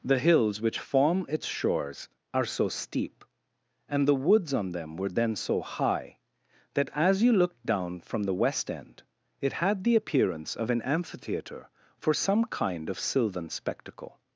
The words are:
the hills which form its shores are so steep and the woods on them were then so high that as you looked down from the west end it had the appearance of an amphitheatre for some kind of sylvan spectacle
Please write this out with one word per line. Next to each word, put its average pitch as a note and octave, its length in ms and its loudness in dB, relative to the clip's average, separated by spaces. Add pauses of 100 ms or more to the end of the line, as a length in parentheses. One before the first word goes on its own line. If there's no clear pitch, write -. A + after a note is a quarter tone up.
the C3 160 2
hills A#2+ 400 4
which A2 200 0
form D#3+ 500 2
its D3 160 -4
shores D#2 640 -2 (240)
are C3 120 2
so G#2+ 240 -2
steep - 540 -6 (640)
and C#3+ 200 2
the C#3+ 80 6
woods D#3 360 2
on G2+ 200 0
them D#2+ 260 -6
were F#2+ 120 -2
then A2+ 260 0
so G#2 260 -2
high E2+ 560 -4 (560)
that C#3 220 0
as F#3+ 260 2
you B3 100 6
looked F3+ 320 2
down F2+ 380 0
from G#2 220 -2
the G2 100 0
west A2+ 380 0
end D2 320 -10 (380)
it C#3 200 -2
had F#3+ 220 0
the A#3 120 4
appearance G2+ 600 2
of A2+ 140 -2
an A#2+ 140 2
amphitheatre A#2+ 840 -4 (280)
for D#3 160 0
some G#3 340 2
kind F2 460 -4
of - 80 -6
sylvan F#2 500 0
spectacle - 720 -8 (160)